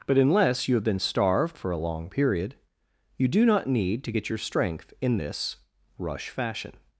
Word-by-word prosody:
But 135 - +2
unless 135 -1 +5
you 130 - +4
have 110 - +1
been 105 -3 0
starved 100 - +2
for 95 - -4
a 85 - -2
long 80 0 -5
period 135 -11 0 0.7
you 130 - +5
do 210 - +4
not 210 - +4
need 115 -2 0
to 115 - -6
get 110 -2 -2
your 110 - -2
strength 85 -6 -3
in 125 -3 +2
this 75 -8 -3 0.4
rush - - -6
fashion. - - -5
115 Hz, 190 wpm, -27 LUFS, 95-135 Hz, 0.7 s, unless